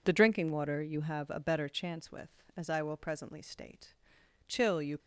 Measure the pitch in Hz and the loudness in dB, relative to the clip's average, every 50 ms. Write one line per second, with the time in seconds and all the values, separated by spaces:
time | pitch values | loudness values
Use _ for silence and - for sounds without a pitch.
0 | _ 196 170 - 214 226 214 - 165 160 151 151 147 147 147 147 151 156 156 151 | _ 4 8 8 8 8 8 2 0 0 0 0 0 0 0 -2 -2 -2 -2 -2
1 | 151 160 156 151 143 - - - 143 170 160 151 147 143 - - - 175 165 165 | -2 -2 -2 -4 -4 -4 -6 -4 0 0 0 0 0 -4 -4 -4 -4 -4 -6 -6
2 | - - - - - - - - - - _ 185 165 170 160 156 151 151 151 - | -10 -12 -14 -14 -14 -16 -18 -20 -20 -14 _ -10 -4 -2 -2 -2 0 -2 -4 -6
3 | - 165 156 - 135 - - 151 - - - - - - - - - - - _ | -4 -6 -6 -6 -8 -12 -12 -14 -14 -14 -14 -14 -14 -16 -16 -20 -20 -20 -20 _
4 | _ _ - - - _ _ _ _ - - - 240 214 180 160 151 143 147 147 | _ _ -20 -20 -20 _ _ _ _ -6 0 2 4 4 4 2 0 -2 -4 -6
5 | _ | _